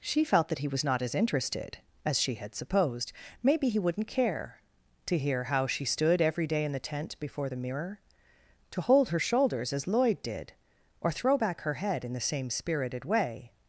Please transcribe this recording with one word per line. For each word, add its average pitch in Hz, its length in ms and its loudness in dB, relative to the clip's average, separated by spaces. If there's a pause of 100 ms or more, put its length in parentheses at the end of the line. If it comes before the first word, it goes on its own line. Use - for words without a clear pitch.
She - 220 0
felt 175 260 4
that 143 100 -2
he 143 80 -2
was 135 160 -2
not 131 180 2
as 127 140 -2
interested - 640 -2 (260)
as 151 160 0
she - 140 0
had 104 220 -10
supposed. 143 580 0 (300)
Maybe 277 260 4
he 214 100 2
wouldn't 180 280 0
care 202 500 -2 (480)
to 175 120 2
hear 131 280 0
how 135 220 2
she - 180 -4
stood 165 360 2
every 160 260 2
day 156 180 0
in 147 60 -2
the 139 80 -2
tent - 400 -6
before 143 300 -4
the 127 80 -6
mirror, 139 440 -6 (720)
to 180 100 -2
hold 262 280 6
her 165 100 0
shoulders 160 540 0
as 143 140 -4
Lloyd 226 340 2
did, 98 320 -6 (480)
or 170 100 0
throw 262 260 2
back 190 240 -2
her 147 140 -2
head 143 300 -2
in 120 80 -4
the 123 60 -4
same 131 300 -4
spirited 127 560 -4
way. 131 460 -2 (160)